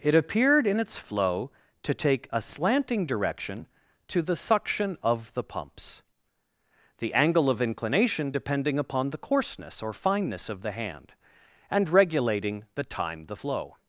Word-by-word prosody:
It 150 0 +3
appeared 255 - +6
in 205 +1 +2
its 225 - -2
flow 95 -3 -1 0.3
to - - 0
take 135 -5 +1
a 115 - 0
slanting 220 - +1
direction 110 -8 -3 0.4
to 175 - +1
the 175 +2 -1
suction 205 -3 +1
of 115 -1 0
the - - -3
pumps, - - -9 1.0
the 115 - -4
angle 160 -2 +5
of 125 - +1
inclination 135 - +1
depending 140 +1 -1
upon 135 -1 -1
the 155 - -7
coarseness 275 - -2
or 110 0 -4
fineness 195 - -1
of 100 -3 -7
the 105 -2 -4
hand, 100 -8 -8 0.5
and 200 -4 +2
regulating 115 - +3
the 145 - -2
time 80 - -5
the - - -8
flow. - - -5
145 Hz, 150 wpm, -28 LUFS, -, 1.0 s, appeared